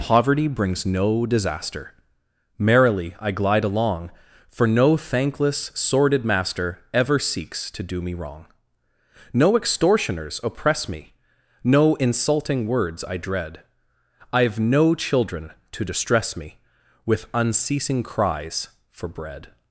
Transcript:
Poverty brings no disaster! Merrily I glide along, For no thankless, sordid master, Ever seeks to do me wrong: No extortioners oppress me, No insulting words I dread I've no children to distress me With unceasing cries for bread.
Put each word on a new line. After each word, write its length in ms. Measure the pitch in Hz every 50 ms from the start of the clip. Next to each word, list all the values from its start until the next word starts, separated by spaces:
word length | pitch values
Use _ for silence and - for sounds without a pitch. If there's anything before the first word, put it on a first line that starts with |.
Poverty 460 | - - 117 120 117 135 143 151 151
brings 360 | 151 135 110 104 92 90 - -
no 440 | 95 92 92 98 107 110 117 120
disaster! 640 | 110 120 113 95 85 76 78 - - - 78 67 - _ _ _ _ _ _ _ _ _ _ _ _ _
Merrily 560 | - 104 107 117 127 131 120 104 92 85 85 87 -
I 100 | 107 107
glide 340 | 95 98 98 95 104 110 107
along, 460 | 101 98 107 117 113 92 85 85 85 - _ _ _ _ _ _
For 180 | _ - - 120
no 320 | 110 110 117 127 151 160
thankless, 760 | 151 - - - 127 135 143 139 - 143 143 139 - - - _
sordid 500 | - - - - 131 143 139 143 135 113
master, 580 | 113 101 95 92 - - - 90 87 87 - _ _
Ever 280 | - 120 127 117 113 101
seeks 500 | - - - 101 78 - - - - -
to 140 | - - 95
do 180 | 87 92 90
me 140 | 85 90 87
wrong: 320 | 85 82 71 71 78 82 _ _ _ _ _ _ _ _ _ _ _ _ _ _ - - -
No 240 | - 117 143 185 226
extortioners 840 | 233 - - - - - 175 208 208 - - 95 80 78 76 - - -
oppress 460 | 113 - - - 151 156 - - -
me, 240 | 87 78 - _ _ _ _ _ _ _ _ _ _ _ -
No 300 | 123 131 143 151 156 -
insulting 680 | - 135 120 117 - - - 147 151 - - 139 131 110
words 380 | 107 127 127 98 85 82 - -
I 140 | - 95
dread 440 | 90 82 95 95 92 82 80 78 - _ _ _ _ _ _ _ _ _ _ _ _ - _ -
I've 260 | 123 127 117 101 110
no 360 | 110 113 131 143 160 160 165
children 560 | - - - - 127 113 95 92 80 80 78 - _ _ _ -
to 120 | - 107
distress 500 | 85 - - - - 120 113 104 - -
me 220 | - 76 78 - _ _ _ _ _ _ _ _ _ _
With 220 | 113 110 - - -
unceasing 720 | - 120 117 117 107 - - - 143 143 - - 135 127
cries 680 | 113 - - - 104 92 78 76 76 82 - - - - _ _ _ _
for 180 | _ - -
bread. 460 | 82 85 - 80 78 71 - - - _ _ _ _